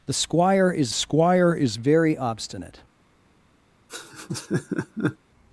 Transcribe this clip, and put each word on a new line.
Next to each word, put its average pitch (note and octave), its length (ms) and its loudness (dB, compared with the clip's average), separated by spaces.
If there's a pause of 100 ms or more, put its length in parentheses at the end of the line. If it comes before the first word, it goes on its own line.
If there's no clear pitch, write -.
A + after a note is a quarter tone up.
THE C3+ 60 -4
SQUIRE F3+ 580 2
IS C#3+ 220 -2
SQUIRE F3 600 2
IS B2+ 240 -2
VERY D3+ 420 2
OBSTINATE. A2 640 -8 (2750)